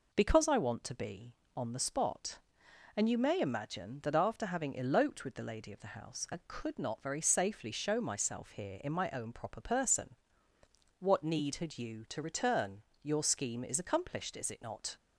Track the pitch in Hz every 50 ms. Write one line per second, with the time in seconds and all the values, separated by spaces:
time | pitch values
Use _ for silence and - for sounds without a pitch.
0 | _ _ _ - 208 - - 320 311 320 294 233 147 120 117 - - - 127 -
1 | 107 107 104 92 117 120 - _ _ _ _ - 123 117 120 - - - - 277
2 | 233 123 - - - - - - _ _ _ _ - - - - - - - -
3 | 214 226 240 233 247 285 349 381 - 139 117 107 107 - - 107 92 98 127 143
4 | - 147 143 156 180 220 220 - 226 180 180 170 156 139 - - 127 127 151 208
5 | 285 285 - - - 139 - - 117 117 113 110 107 107 101 - - 110 - 113
6 | 110 101 - - - - - 180 _ - - - - 311 302 - 160 110 110 -
7 | - 139 139 147 160 - - 208 180 208 214 - - 110 110 - - 196 208 247
8 | 220 131 101 101 - - 104 95 - - - - 104 98 95 - - 143 156 175
9 | 190 - - 131 113 113 120 - - - - - - - 233 262 262 - - -
10 | - - - _ _ _ _ _ _ _ _ _ - _ _ _ _ _ _ _
11 | 180 190 196 - 151 156 160 151 147 143 135 - 170 160 - - 120 113 113 110
12 | 110 _ - 160 139 123 - - - 247 240 160 107 98 98 104 - _ _ _
13 | - 147 151 151 147 - - - 143 120 113 120 127 - 127 175 180 - - 330
14 | 359 - - 110 - - - - - - 107 - - 113 104 - - - - _
15 | _ _ _